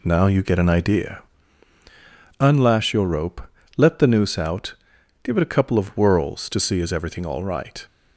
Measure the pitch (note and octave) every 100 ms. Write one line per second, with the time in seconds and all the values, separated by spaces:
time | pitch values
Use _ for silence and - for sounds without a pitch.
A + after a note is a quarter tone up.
0 | E2+ E2+ G2 G2 - F2+ F2 F2 F2 G2+
1 | - - _ _ _ _ _ _ - -
2 | - - _ _ C#3 C#3+ B2 A2 - A2
3 | F#2+ D#2 E2+ - - _ _ - D3+ -
4 | C3+ A2 G2+ - D#2+ F2+ - - _ _
5 | _ _ - A#3 - - C3 A2+ G2 -
6 | G#2 F2+ C#2+ - - G2 - F#2 E2+ E2+
7 | D#2+ - F2 C#2 F#2+ D#2+ - - - _
8 | _